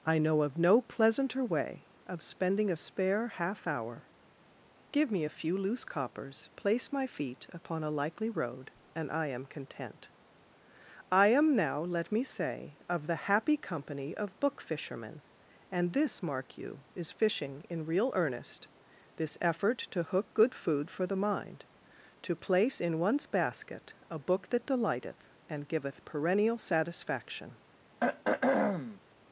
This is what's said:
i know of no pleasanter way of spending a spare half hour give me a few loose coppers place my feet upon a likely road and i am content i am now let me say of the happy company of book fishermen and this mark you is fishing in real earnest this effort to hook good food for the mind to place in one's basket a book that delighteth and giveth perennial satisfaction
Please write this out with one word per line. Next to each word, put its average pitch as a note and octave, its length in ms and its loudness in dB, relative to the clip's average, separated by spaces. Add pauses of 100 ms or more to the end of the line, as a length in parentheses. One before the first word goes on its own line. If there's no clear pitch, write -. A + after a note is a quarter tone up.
i D#3+ 140 4
know D#3 240 4
of C#3+ 160 0
no F3 240 8
pleasanter B3 640 2
way D#3 400 -2 (220)
of F3+ 160 -6
spending G3 480 0
a E3+ 40 2
spare F#3+ 520 0
half G3 420 -4
hour A#2+ 380 -4 (880)
give C#4 180 2
me F3 140 2
a D3+ 60 0
few E3+ 280 -2 (100)
loose A#3+ 160 -2 (100)
coppers C3+ 640 -6
place A3 360 0
my C4+ 160 0
feet C3 440 -6
upon D#3+ 320 -6
a D3+ 60 -2
likely D3+ 400 -2
road C3 400 -4 (240)
and D#3+ 160 -4
i D#3 180 0
am C3 200 -4
content - 600 -10 (1040)
i G3 180 8
am D4 260 6
now D3+ 260 2
let E3+ 300 -2
me A3+ 120 2
say C#3 540 -4 (100)
of D3+ 200 -2
the E3 180 -2
happy A3 320 4
company C#3 580 -6
of - 240 -6
book C#4+ 220 0
fishermen B2+ 600 -8 (480)
and F3 220 0
this C#4+ 280 0
mark C#3 380 -4
you - 240 -8 (100)
is - 180 -4
fishing D3+ 560 -2
in E3 160 -6
real F3+ 300 0
earnest - 540 -2 (480)
this D#3+ 260 -2
effort G3 380 0 (100)
to F3 220 -2
hook F#3+ 240 0
good A#3+ 180 6
food D3+ 380 -2
for F#3 160 -4
the G3 80 -4
mind F#3 500 -4 (560)
to E3+ 140 -2
place F#3+ 440 2
in E3 200 0
one's A3+ 260 2
basket - 680 -2 (160)
a D#3+ 80 -6 (100)
book F#3+ 200 2
that - 180 -2
delighteth F3+ 560 -2 (260)
and D3 180 -6
giveth C#3 380 -4
perennial G#3 540 2
satisfaction - 1000 -2 (1700)